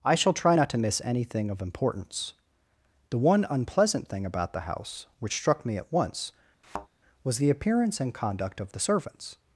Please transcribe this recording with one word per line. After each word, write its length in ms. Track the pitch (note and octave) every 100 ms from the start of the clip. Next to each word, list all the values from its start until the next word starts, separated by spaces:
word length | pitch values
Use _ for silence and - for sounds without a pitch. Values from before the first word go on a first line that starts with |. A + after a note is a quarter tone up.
"I 120 | -
shall 180 | D#3 G3
try 220 | - E3+
not 160 | E3+ C#3
to 60 | A#2+
miss 240 | A2 -
anything 480 | B2 B2 A#2 A2+ G#2
of 100 | F#2+
importance. 720 | F#2 - C3 G2 F2+ - - _ _ _ _ _ _ _ _
The 100 | A#2+
one 280 | C#3+ G#3 G3
unpleasant 580 | C#3 A#2+ - G#3+ C3+ -
thing 180 | G2
about 280 | F#2+ F2+ F2
the 80 | E2
house, 460 | E2+ - - - - _
which 160 | A2
struck 300 | - - C#3+
me 120 | A#2+ G2+
at 140 | -
once, 420 | E3+ G2+ - - _ _ _ _ G#2 - _ _ _
was 140 | C3 A#2+
the 120 | C#3+
appearance 500 | C#3+ G#3+ A#3 A3+ -
and 140 | C3
conduct 460 | - A2 F#2+ F#2+ -
of 120 | G2
the 60 | G2+
servants. 580 | - G3+ - _ - - _